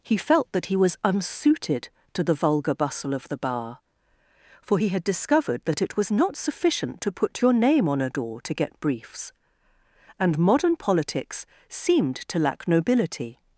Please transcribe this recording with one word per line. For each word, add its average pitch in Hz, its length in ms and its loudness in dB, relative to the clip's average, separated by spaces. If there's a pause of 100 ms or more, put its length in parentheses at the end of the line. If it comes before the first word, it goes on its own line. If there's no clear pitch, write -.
He 220 160 0
felt - 340 2
that 180 160 -2
he 190 80 -2
was 185 280 2
unsuited 190 840 0 (240)
to 180 100 -2
the 160 100 2
vulgar 151 420 0
bustle 139 380 -4
of 135 140 -6
the 139 100 -8
Bar, 120 420 -4 (840)
for 196 180 0
he 196 120 0
had 180 140 -2
discovered 196 640 0
that - 160 -2
it - 160 -2
was 208 140 -2
not 269 260 0
sufficient - 640 -4
to 202 100 -4
put - 300 -4
your 247 120 4
name 240 360 4
on 139 120 0
a 131 80 0
door 117 320 -6
to - 120 -8
get - 280 -4
briefs; - 520 -6 (840)
and 170 180 4
modern 240 400 4
politics - 680 -2 (240)
seemed 202 480 0 (120)
to 175 100 -2
lack 147 280 -2
nobility. 165 720 0 (180)